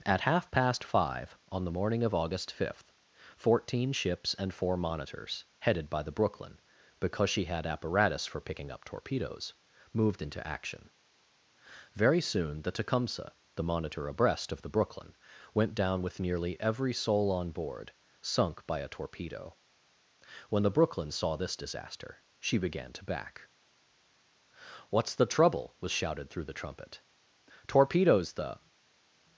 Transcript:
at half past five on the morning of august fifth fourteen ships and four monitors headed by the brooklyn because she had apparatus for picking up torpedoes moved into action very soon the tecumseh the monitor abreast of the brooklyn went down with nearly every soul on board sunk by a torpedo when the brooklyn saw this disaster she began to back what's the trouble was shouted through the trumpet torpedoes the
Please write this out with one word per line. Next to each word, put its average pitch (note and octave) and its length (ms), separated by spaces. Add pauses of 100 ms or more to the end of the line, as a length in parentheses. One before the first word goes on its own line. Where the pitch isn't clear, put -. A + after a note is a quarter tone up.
at F#2+ 180
half D#3+ 280
past B2+ 340
five C2 540 (120)
on F#2+ 140
the F2+ 80
morning G#2+ 300
of A2+ 120
august E2 380
fifth - 400 (460)
fourteen A#2+ 540
ships - 420
and F#2+ 180
four F#2 240
monitors E2 720 (140)
headed E2+ 320
by D2+ 100
the D2+ 100
brooklyn F#2 480 (400)
because F#2+ 300
she F#2+ 160
had D#2+ 220
apparatus D#2+ 580
for - 160
picking C#2+ 300
up - 120
torpedoes - 680 (400)
moved G#2+ 300
into D2 240
action G#1 420 (1040)
very B2+ 260
soon D#2 440
the F2+ 80
tecumseh - 600 (240)
the - 80
monitor D#2+ 440
abreast D#2+ 440
of - 120
the - 60
brooklyn F2 460 (380)
went A2 220
down F#2 260
with F2+ 180
nearly F2+ 400
every A#2 340
soul G#2 360
on F2+ 220
board C#2 400 (300)
sunk - 440
by D#2+ 140
a C#2 100
torpedo - 680 (920)
when G#2 140
the G2+ 80
brooklyn F#2+ 400
saw D#2+ 240
this E2+ 200
disaster - 680 (160)
she - 180
began D#2 360
to - 120
back - 440 (1400)
what's A2 240
the A#2+ 140
trouble D3+ 520
was - 120
shouted D2+ 400
through E2 140
the D2 120
trumpet - 440 (680)
torpedoes C#3 640
the C2+ 280 (760)